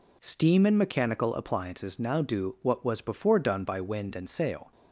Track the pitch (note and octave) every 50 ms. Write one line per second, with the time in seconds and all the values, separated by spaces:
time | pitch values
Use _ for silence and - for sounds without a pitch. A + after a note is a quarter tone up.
0 | _ _ _ _ - - - - D#3+ D#3+ F3 F#3+ G3 G#3 G#3+ G#3 G3+ F#3+ - C#3+
1 | B2 A#2 A2 - B2 A#2 - - G#2+ - A#2+ F#2+ F2+ F2+ F2+ - - G2 - -
2 | A#2 A#2 C3+ D#3+ D#3 - A#2+ G2 F#2 F#2+ - _ - B2+ A#2+ - - B2 A2+ G#2+
3 | - - G#2 - - G#3 A3 G3 C#3 A2+ G2 G2 F#2+ F#2+ F#2+ F#2+ F#2 F#2+ G#2+ G#2+
4 | G#2 G2 F#2 F#2 F#2 F#2 - - D#3+ C3 E2+ D2+ - - _ _ _ _